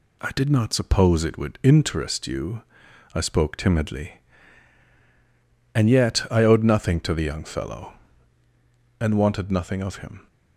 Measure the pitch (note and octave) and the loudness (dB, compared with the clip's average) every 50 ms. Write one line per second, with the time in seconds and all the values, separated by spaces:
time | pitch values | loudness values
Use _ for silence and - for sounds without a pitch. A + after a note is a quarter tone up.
0 | _ _ _ _ - - - - C3+ C#3+ C#3+ B2+ A2 - - - G2 _ - - | _ _ _ _ -12 -8 -4 -2 0 0 0 0 0 -2 -6 -8 -2 _ 2 4
1 | F#2+ F2+ F2 D#2 D#2+ D2 - - C#2+ C#2+ - - - C3 D3 D#3 C#3 - - D#2+ | 4 4 4 2 0 -4 -6 -8 -10 -10 -10 2 4 6 6 6 4 2 -4 -6
2 | B1+ - - - - - B1 C2+ C#2+ F2 A2 A2+ _ _ _ _ - - - - | -6 -6 -8 -8 -8 -8 -6 -6 -6 -8 -8 -12 _ _ _ _ -20 -20 -20 -20
3 | _ _ _ E2+ - - - F#2 D#2 D2+ - - - G2 F2 D#2+ D2+ - - C#2 | _ _ _ -6 -6 -2 0 0 0 0 -2 -2 0 0 2 2 -2 -4 -8 -12
4 | D2 - - _ _ _ _ _ _ - - _ _ _ _ _ _ _ _ _ | -12 -14 -16 _ _ _ _ _ _ -20 -20 _ _ _ _ _ _ _ _ _
5 | _ _ _ _ _ _ _ _ _ _ _ _ _ _ _ A#2 G#2+ A2 B2+ C3 | _ _ _ _ _ _ _ _ _ _ _ _ _ _ _ 2 4 4 4 4
6 | B2 A#2 - - - - A#2 A2+ A2+ A2 A2+ A2 A2 A2+ G#2+ G#2+ - - F2 E2 | 4 2 -2 -4 -6 -2 0 2 6 6 6 6 6 2 2 2 0 -2 -2 -2
7 | - - E2 D#2+ D#2+ D2+ C#2+ D#2 D#2 - - - - - A#1 - - - - _ | -2 -4 -4 -2 -2 -4 -6 -10 -12 -10 -10 -8 -8 -8 -12 -14 -14 -18 -20 _
8 | _ _ _ _ _ _ _ _ _ _ _ _ _ _ _ _ _ _ _ _ | _ _ _ _ _ _ _ _ _ _ _ _ _ _ _ _ _ _ _ _
9 | A#2 A2 G#2+ G#2 G#2 G#2 G#2 - F#2 G2+ F#2+ F2+ E2+ - G2 F#2+ F#2+ G2 - - | -4 -2 0 2 2 2 0 -2 -4 -2 -4 -4 -2 -4 -8 -6 -6 -8 -10 -12
10 | - F#2 G2+ G2 - _ _ _ _ _ _ | -16 -16 -18 -20 -20 _ _ _ _ _ _